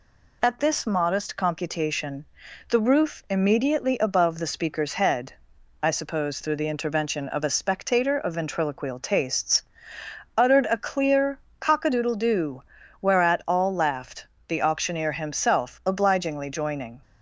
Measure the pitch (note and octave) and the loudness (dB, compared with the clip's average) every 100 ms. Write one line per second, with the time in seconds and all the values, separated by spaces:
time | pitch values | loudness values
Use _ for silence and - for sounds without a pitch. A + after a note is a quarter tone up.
0 | _ _ _ _ A#3+ A#3+ D4+ D4 A3+ F#3+ | _ _ _ _ 0 2 0 0 -2 2
1 | E3+ G3 - - F3+ E3 E3+ - D#3 D3+ | 2 0 -4 -2 -2 -2 -6 -2 -2 -2
2 | D3 C#3 D3+ - - - - A#3 A3 C#4+ | -6 -8 -12 -20 -20 -20 0 2 4 4
3 | D#4 - _ F#3+ F#3+ A3+ C#4 D4+ B3+ C4 | 2 -4 _ 2 4 4 2 0 0 0
4 | G#3+ F#3 E3+ E3 D#3+ - D#3+ D3+ D3 - | 2 4 2 0 -6 -4 -4 -2 -4 0
5 | F#3+ C3 C3 - - - - _ D#3+ D#3 | 0 0 -6 -16 -20 -20 -20 _ -2 -2
6 | D#3+ D#3+ D3 C#3 D#3 D3 D#3 D3+ D#3 D#3 | -4 -2 -2 -4 -4 -2 -2 -4 -2 -2
7 | D3+ D3+ C#3 D3 C#3+ - - F#3+ - A#3+ | -2 -4 -4 -2 -2 -2 -2 -4 0 0
8 | C4 C#4+ F3+ E3 D#3+ - D3+ C#3 C#3 B2 | 2 -2 -2 -4 -4 -2 -4 -4 -8 -6
9 | - G3 C3 - - - _ _ - - | 0 0 0 -6 -2 -4 _ _ -20 -16
10 | - - - - B3+ C#4 A#3+ A3 - - | -14 -16 -4 2 6 6 4 -2 -2 0
11 | C#4 C#4 C#4 C#4 _ _ - D4+ D#4 B3 | 2 4 2 -4 _ _ 2 2 2 2
12 | A#3+ A3 A3+ G#3 D3+ C3 - - - - | 0 0 2 2 0 -6 -16 -20 -20 -4
13 | F#3+ F#3+ E3+ F3 - F3+ F#3+ F#3 D#3 C3 | 2 4 4 2 2 2 2 2 0 0
14 | - - - _ - D#3+ D3+ D#3+ - E3 | -10 -18 -20 _ -6 0 0 0 -4 -2
15 | D#3 D3+ D3+ C#3+ A#3+ E3+ A#2+ - - F#3+ | -4 -4 -6 -2 2 2 0 -4 -4 2
16 | G3+ F#3+ E3+ D3 C#3+ D3 D3+ C#3+ A#2 B2 | 2 2 0 -6 -6 -4 -4 -4 -8 -14
17 | _ _ | _ _